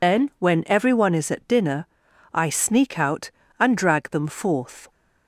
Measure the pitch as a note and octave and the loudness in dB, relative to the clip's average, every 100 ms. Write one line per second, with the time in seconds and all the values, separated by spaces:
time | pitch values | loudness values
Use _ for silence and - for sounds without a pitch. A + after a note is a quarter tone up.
0 | F3+ G#3 C#4 _ F3+ E3 - G#3 B3+ A#3+ | 2 2 0 _ 0 0 0 0 2 2
1 | G3 E3 D3 - - A#3+ E3+ C#3 - _ | 2 0 -2 -8 0 0 0 -4 -8 _
2 | _ _ _ E3 E3 - - A3+ C#4 - | _ _ _ -4 -2 -2 0 2 0 0
3 | C#3+ D3+ - _ _ _ B3+ A3 F#3 D3+ | -2 -2 -10 _ _ _ 0 2 2 0
4 | - D#3+ D3+ - G3+ C#3+ A#2+ - - _ | 0 -4 -4 -4 -2 -2 -4 -16 -20 _
5 | _ _ | _ _